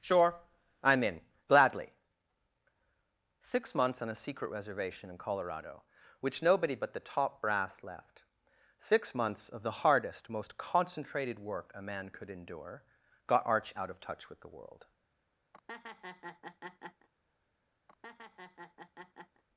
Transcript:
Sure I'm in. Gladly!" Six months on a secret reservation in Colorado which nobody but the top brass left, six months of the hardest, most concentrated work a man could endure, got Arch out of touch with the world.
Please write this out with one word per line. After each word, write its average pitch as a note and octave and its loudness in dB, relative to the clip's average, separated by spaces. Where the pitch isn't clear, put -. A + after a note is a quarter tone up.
Sure E3+ 6
I'm C3 8
in. F2 -2
Gladly!" C3+ 8
Six - -4
months B2+ 2
on A2+ -2
a A2 -6
secret - -6
reservation G2 -6
in F2+ -12
Colorado E2 -6
which C3+ -2
nobody E3 4
but - -6
the F#3 -6
top - -2
brass G2+ -2
left, - -16
six - 2
months A2+ -2
of G#2+ -12
the A2 -2
hardest, A#2+ 2
most A2 -6
concentrated C#3+ -2
work G2+ -8
a G2+ -10
man G2 -6
could G2 -14
endure, F2 -12
got - 6
Arch A2 2
out F#2+ -6
of F#2 -12
touch - -10
with F2 -18
the E2+ -20
world. - -18